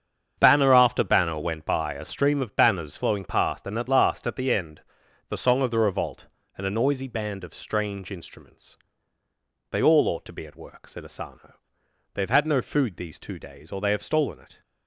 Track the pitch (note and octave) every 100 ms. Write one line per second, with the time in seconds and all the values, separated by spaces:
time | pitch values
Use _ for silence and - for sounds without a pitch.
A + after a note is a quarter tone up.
0 | _ _ _ _ C3 D3 C#3 B2+ B2 -
1 | G2+ G2+ E2+ D#2 E2 D#2+ - E2+ D#2 C#2+
2 | D2+ - C#3+ D3 A#2+ - A#2+ F#2+ D#2 -
3 | A#2+ G#2 F#2 G#2+ E2+ D2+ G2 G#2+ A#2 C3
4 | G2 - A#2+ - C3 A2 D#2+ D#2 _ _
5 | _ _ _ G#2 - B2+ C3 A2+ G#2+ F#2+
6 | D#2+ C2+ - _ _ - G2 G#2+ C3+ C3+
7 | C3 A2 G#2+ G2 F#2 - - G#2+ G#2 G2
8 | F#2+ F#2 - - C#2 _ - - _ _
9 | _ _ _ _ _ _ _ G2+ C3+ D#3+
10 | A2 E2+ - E2+ D#2 D2 D2+ - - -
11 | D2+ - D2+ C2+ - _ _ _ _ _
12 | _ - F#2+ C3 D3+ C#3 - D3 B2+ E2+
13 | F2 - - F2+ C#2+ C#2 D#2 G2 G2+ G#2
14 | - D#3 B2+ C2+ - - _ _